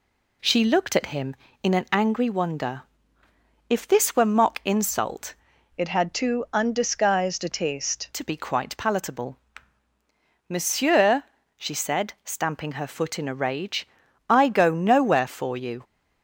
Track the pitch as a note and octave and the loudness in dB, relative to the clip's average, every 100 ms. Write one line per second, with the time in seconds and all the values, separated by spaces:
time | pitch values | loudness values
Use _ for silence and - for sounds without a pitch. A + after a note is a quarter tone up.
0 | _ _ _ _ - A#3 A3 E4 - - | _ _ _ _ 0 2 4 2 2 -2
1 | - D3 C3+ - _ _ F#3 F#3 - G3 | -2 -6 -6 -10 _ _ 0 0 2 2
2 | A3 A3 B3 F#3+ F3 D3+ B2+ C3 - _ | 2 2 0 0 -2 -4 -6 -8 -16 _
3 | _ _ _ _ _ _ _ A#3+ - G#4 | _ _ _ _ _ _ _ -4 4 2
4 | - - A3 G#3+ A#3 - - G#3 G3+ - | 4 2 2 4 2 2 -2 0 0 -2
5 | A2 - - - _ _ _ - E3+ F3+ | -4 -6 -14 -18 _ _ _ -8 -2 0
6 | F3 - B3+ A#3+ - G#3+ A3+ A#3 A#3+ - | -2 -2 -2 -2 -2 -2 0 0 -2 0
7 | G#3 F#3+ F#3 F3+ E3+ - D#3+ C#3 - - | 2 2 -2 -4 -8 -4 -4 -4 -6 -8
8 | - - - D#3 - B2 - - A3 G3 | -10 -10 -8 -8 -4 -4 -4 -6 -2 -2
9 | - B2+ B2 C3+ _ - _ _ _ _ | -4 -8 -10 -12 _ -20 _ _ _ _
10 | _ _ _ _ _ F3+ - - C#4 D#4+ | _ _ _ _ _ -4 -4 0 4 6
11 | G3 C4 - _ _ _ - D3 - D3+ | 6 4 -2 _ _ _ -10 -6 -2 -2
12 | G#3 - - - E3 D3+ D3+ C#3 C#3+ - | -2 -8 -14 -4 -4 -4 -8 -8 -10 -4
13 | D#3+ - C#3+ C3 C3 C3+ G3 - - _ | -4 -4 -6 -4 -4 -4 -6 -8 -10 _
14 | _ _ - A#3+ C#4 G3+ E3+ E3 F#3+ C4 | _ _ 2 4 4 6 4 4 4 4
15 | B3+ C#3+ B2+ - C3+ B2 B2+ A#2+ - _ | 6 2 2 -6 -6 -6 -6 -10 -14 _
16 | _ _ | _ _